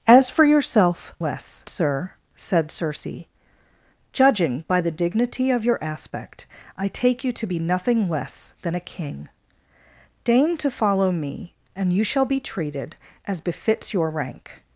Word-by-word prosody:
"As 255 +2 +10
for 315 - +5
yourself, 240 - +4
less 145 -5 -5
sir," 150 +2 -1 0.2
said 165 -4 0
Circe, 155 -4 -4 0.9
"judging 180 - +4
by 180 0 +3
the 170 -1 -1
dignity 220 +10 0
of 245 -3 +1
your 240 -8 +1
aspect, 155 0 -8 0.3
I 195 - -2
take 250 +5 0
you 250 - 0
to 225 -1 -4
be 175 -2 -3
nothing 185 +5 +1
less 155 -3 -5
than 170 -1 -3
a 180 - -2
king. 145 - -9 0.9
Deign 275 +8 +4
to 285 -3 +1
follow 195 -5 +2
me, 165 +1 -6 0.2
and 185 -2 0
you 200 +4 +2
shall 265 +5 +2
be 270 0 -1
treated 145 - -5 0.3
as 190 -5 -4
befits 220 +7 -1
your 165 -5 +1
rank." 145 -6 -8
185 Hz, 150 wpm, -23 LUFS, 165-240 Hz, 0.9 s, As